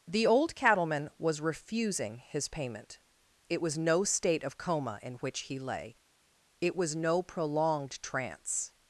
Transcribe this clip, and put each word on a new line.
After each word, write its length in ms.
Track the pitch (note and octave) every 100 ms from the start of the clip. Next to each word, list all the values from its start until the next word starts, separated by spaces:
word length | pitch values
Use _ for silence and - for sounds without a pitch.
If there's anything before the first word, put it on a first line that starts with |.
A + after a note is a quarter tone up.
| -
The 180 | G#3
old 300 | A3 A#3 E4
cattleman 540 | - B3 G3+ E3 D3 D3 _
was 220 | D#3+ D3+
refusing 760 | D#3 D3 - A3+ A3 F3 G#2+ A#2
his 300 | - D3 -
payment. 520 | D#3+ C3 G#2+ A#2 - _ _ _ _ _
It 120 | E3+
was 180 | E3+ D3+
no 260 | E3 E3
state 400 | G3+ - F#3+ D#3+
of 120 | C#3 -
coma 440 | - D#3 B2+ G#2
in 140 | B2 B2
which 260 | C3+ -
he 180 | - C3+
lay; 360 | C3 F#2+ F#2+ - _ _ _ _ _ _
it 140 | F3 E3+
was 200 | E3 D#3
no 280 | E3 F3
prolonged 760 | F3+ - D#3 D3+ D#3+ D3+ C#3 -
trance. 720 | - C3+ A#2+ D2 - - - _